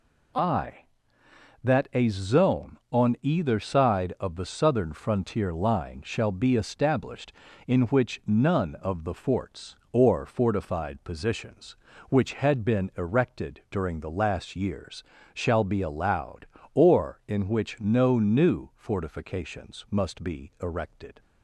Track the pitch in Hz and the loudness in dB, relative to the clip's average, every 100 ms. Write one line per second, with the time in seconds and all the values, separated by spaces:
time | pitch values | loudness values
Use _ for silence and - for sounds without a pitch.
0 | _ _ _ 131 175 123 123 - _ _ | _ _ _ -2 0 0 -2 -14 _ _
1 | _ _ _ - - _ 117 131 - 127 | _ _ _ -20 -20 _ 2 2 2 0
2 | 117 95 95 135 185 87 67 - _ 120 | 2 0 2 4 4 0 -6 -20 _ 2
3 | 120 120 135 165 147 110 - 139 131 98 | 4 2 -2 0 0 0 2 2 4 2
4 | 90 - 98 82 90 - 156 120 82 80 | -2 -4 -6 -6 -10 0 2 2 -4 -6
5 | - 101 90 117 98 82 107 107 67 65 | -2 -2 -2 -2 -2 0 0 0 -4 -14
6 | - - 110 92 127 123 101 - 147 139 | -8 -2 -2 0 2 2 -2 -2 0 0
7 | - - - _ - - - 127 117 139 | -6 -16 -18 _ -20 -18 0 2 4 4
8 | 123 - - 107 147 170 87 73 95 87 | 2 -4 0 2 4 2 0 -4 -6 -4
9 | 85 85 - 113 - - - - _ 117 | -6 -6 -2 -2 -4 -18 -20 -20 _ 4
10 | 127 80 69 - 120 104 - 87 76 73 | 4 4 -4 0 0 0 -4 -6 -6 -10
11 | - 82 104 117 117 - - - _ - | -10 -4 -4 -4 -10 -20 -20 -20 _ -20
12 | - 131 110 - 139 135 107 104 95 - | 2 2 2 0 0 2 0 0 0 -4
13 | 85 117 123 - 78 73 _ 101 92 80 | -2 0 -2 -6 -10 -10 _ -4 -4 -4
14 | 78 85 107 92 - - 95 65 - - | -6 -2 0 0 -6 -4 -4 -4 -14 -20
15 | _ - - - - 113 98 98 87 73 | _ -20 -20 -4 0 2 2 -2 -2 -4
16 | 92 90 62 64 - - - - 175 127 | -2 -2 -6 -16 -20 -20 -4 4 6 6
17 | 71 - - 104 95 113 101 - 101 120 | 2 -10 -6 -4 0 -2 -4 -4 0 4
18 | 127 123 104 117 170 87 64 _ - 98 | 4 4 2 4 4 2 -6 _ -6 -4
19 | 80 - - 95 87 - - - - 101 | -4 -10 -8 -8 -8 -14 -18 -20 -6 -4
20 | 92 - 90 71 69 _ 90 82 80 _ | -2 -6 -8 -8 -12 _ -6 -6 -8 _
21 | 85 - _ _ | -20 -20 _ _